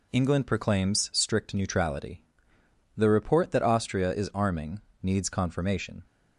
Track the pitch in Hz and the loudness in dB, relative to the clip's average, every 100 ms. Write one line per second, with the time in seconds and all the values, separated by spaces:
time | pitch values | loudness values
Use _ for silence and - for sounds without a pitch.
0 | _ 127 131 143 127 110 - 98 95 104 | _ 0 2 2 2 0 2 2 2 0
1 | - - - 107 - 101 95 98 82 71 | -2 -4 0 -2 -2 -4 0 0 0 -4
2 | - 85 _ _ _ _ _ _ _ - | -10 -14 _ _ _ _ _ _ _ 2
3 | 107 107 - 156 180 135 117 117 - 98 | 4 4 4 2 2 0 2 2 0 0
4 | 90 - 98 98 101 82 76 95 _ _ | 0 0 -4 0 0 0 -6 -10 _ _
5 | 92 95 90 - 87 - 90 95 - - | 0 0 0 -2 -2 -2 -2 -4 -6 -14
6 | - _ _ | -20 _ _